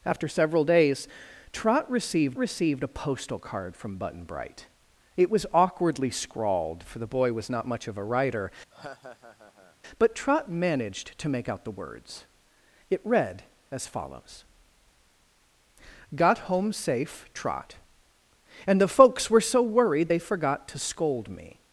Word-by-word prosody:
After 160 - -2
several 160 0 +2
days 150 -3 +4 0.4
Trot 260 +8 +1
received 165 - 0
received 165 - -1
a 140 - -2
postal 135 -1 -6
card 90 -2 -9
from 100 -1 -11
Button 85 -1 -9
Bright. 80 - -12 0.5
It 180 +1 +4
was 215 -3 +1
awkwardly 170 -6 +3
scrawled, 85 -8 -3
for 100 - -15
the 115 - -7
boy 130 +1 0
was 110 -2 -7
not 120 -2 -4
much 120 -2 -6
of 115 - -9
a 100 - -7
writer, 120 -4 -1 1.5
but 230 0 +4
Trot 280 - 0
managed 150 - -3
to 155 - -4
make 125 -3 -4
out - - -6
the - - -9
words. - - -14 0.6
It - - 0
read - - 0 0.3
as - - -6
follows: 65 -2 -12 1.7
"Got 175 +6 +3
home 190 +4 0
safe, - - -4
Trot, - - -7 0.9
and 195 0 +5
the 195 - +3
folks 265 -2 +8
were 225 0 +7
so 225 +3 +3
worried 220 -9 +3
they 170 0 +3
forgot 170 -5 -2
to - - -12
scold 135 - -3
me. 90 - -17
150 Hz, 145 wpm, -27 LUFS, 115-185 Hz, 1.7 s, folks